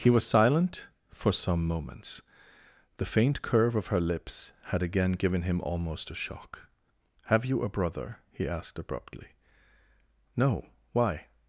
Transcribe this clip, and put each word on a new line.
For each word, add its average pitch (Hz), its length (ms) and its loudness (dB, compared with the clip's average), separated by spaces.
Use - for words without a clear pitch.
He 123 80 6
was 120 160 6
silent 143 600 2
for - 220 0
some 85 360 0
moments. 76 560 -6
The - 80 -4
faint 127 380 2
curve 117 320 2
of 104 120 0
her 95 140 0
lips - 500 -4
had 90 80 0
again 92 300 2
given 90 320 0
him 87 180 0
almost 82 480 -4
a 85 60 -10
shock. - 540 -12
"Have 113 200 4
you 127 160 0
a 113 80 -2
brother?" 85 480 -2
he - 160 -4
asked 82 320 -6
abruptly. - 560 -12
"No. 120 320 0
Why?" 110 340 0